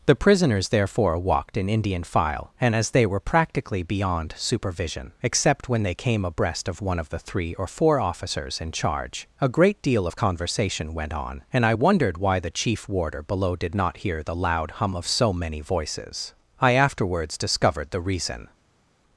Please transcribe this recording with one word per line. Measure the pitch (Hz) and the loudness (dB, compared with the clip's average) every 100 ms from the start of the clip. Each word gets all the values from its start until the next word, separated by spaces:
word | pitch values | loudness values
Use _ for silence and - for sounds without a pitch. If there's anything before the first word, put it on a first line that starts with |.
| - | 4
The | |
prisoners | 139 202 202 170 101 90 | 4 6 6 6 2 2
therefore | 110 98 - 98 82 | 2 2 2 2 2
walked | 90 73 - | 2 0 0
in | - 95 | -4 0
Indian | 110 104 90 | 0 0 -2
file, | 87 113 78 69 - _ | 0 2 2 -2 -10 _
and | 123 | 2
as | 110 107 | 2 2
they | 135 | 4
were | 110 98 | 4 0
practically | - 165 160 143 - 98 | 2 2 2 -4 -4 -4
beyond | 85 101 98 85 80 | -2 -2 0 0 -4
supervision | - - 113 101 82 82 - 65 _ | -6 -4 -2 -4 -4 -6 -6 -12 _
except | 123 - 156 139 - | -2 2 2 0 0
when | 117 | 0
they | 101 | 0
came | 85 123 110 | -2 0 0
abreast | 92 82 92 76 - | -2 0 -2 -2 -6
of | 82 | -4
one | 95 87 | -2 -2
of | 80 | -4
the | 82 | -8
three | - 101 85 | -4 -4 -4
or | 85 95 | -4 -8
four | - 160 143 | 2 2 4
officers | 95 85 95 - 67 - | 0 -2 -6 -6 -6 -8
in | 82 | -6
charge, | - 101 73 62 - - _ | -2 -2 -2 -6 -10 -14 _
a | 139 | -2
great | 156 190 208 | 4 4 4
deal | 147 117 85 | 0 0 0
of | |
conversation | - 101 85 85 - 98 - 78 | 0 -2 0 -4 -2 -2 -2 -6
went | 80 76 | -6 -6
on, | 78 64 67 - | -6 -8 -10 -2
and | 127 | 2
I | 113 | 2
wondered | 110 156 202 113 82 | 4 4 4 2 2
why | 98 92 | 2 2
the | 87 | 0
chief | - 127 104 - | -4 -2 -2 -2
warder | 98 80 69 | -2 -2 -4
below | 73 95 95 | -4 0 0
did | 90 90 101 | 0 -2 0
not | 90 - | 0 -2
hear | 101 80 | -4 -4
the | 78 | -4
loud | 85 90 82 78 | -2 0 0 -2
hum | - 104 92 | -2 -2 -2
of | - | -4
so | - 117 | 2 2
many | 90 82 76 | 2 -4 -6
voices. | 71 90 78 - 50 - - _ _ _ | -2 -2 -2 -8 -10 -12 -12 _ _ _
I | 131 | 4
afterwards | 123 139 - 98 87 78 - | 4 2 2 -2 -2 -4 -4
discovered | 104 - 104 78 73 | -4 2 2 0 -6
the | 95 | -4
reason. | 87 92 - 60 - _ _ _ _ _ _ | -2 -2 -4 -8 -14 _ _ _ _ _ _